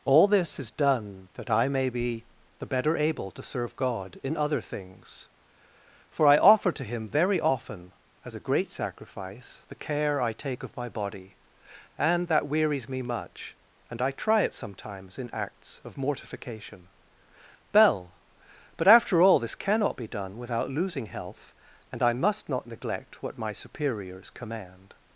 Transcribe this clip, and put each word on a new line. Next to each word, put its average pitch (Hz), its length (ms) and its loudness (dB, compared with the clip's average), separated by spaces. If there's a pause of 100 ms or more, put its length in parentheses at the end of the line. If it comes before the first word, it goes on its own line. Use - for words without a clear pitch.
All 151 240 6
this 190 320 2
is 143 120 -8
done 104 640 0
that 117 160 -6
I 113 160 4
may 135 220 0
be 120 360 -4 (340)
the - 60 -8
better 139 320 0
able 147 340 -2
to - 120 -12
serve 120 320 -4
God 104 480 -4
in 147 120 -2
other 147 260 0
things, 98 680 -12 (800)
for - 160 0
I 143 120 8
offer 196 340 6
to 143 120 -6
Him 110 240 -4
very 170 320 0
often, 98 540 -4 (320)
as 117 80 -8
a 110 60 -6
great 165 320 0
sacrifice, 107 960 -8
the - 60 -10
care 147 460 -2
I 117 120 0
take 131 300 -6
of - 120 -10
my 120 140 -6
body, 98 480 -6 (600)
and 170 320 0
that 156 180 2
wearies 147 420 0
me 131 120 -4
much, 120 540 -6 (340)
and 117 120 -6
I 135 100 0
try 220 300 2
it 127 120 0
sometimes 98 680 -10
in 123 140 -6
acts - 500 -6
of 110 140 -12
mortification; 120 920 -6 (840)
bell 113 460 4 (600)
but, 170 100 4
after 202 340 8
all, 185 160 8
this 113 160 -2
cannot 208 420 0
be 117 120 -6
done 101 320 -6
without 117 320 -2
losing 131 340 -2
health, 101 480 -10 (380)
and 120 100 -4
I 120 120 4
must 156 360 0
not 127 160 -2
neglect 110 560 -6
what 131 160 -6
my 110 160 -4
superiors 101 760 -6
command. 98 640 -10 (200)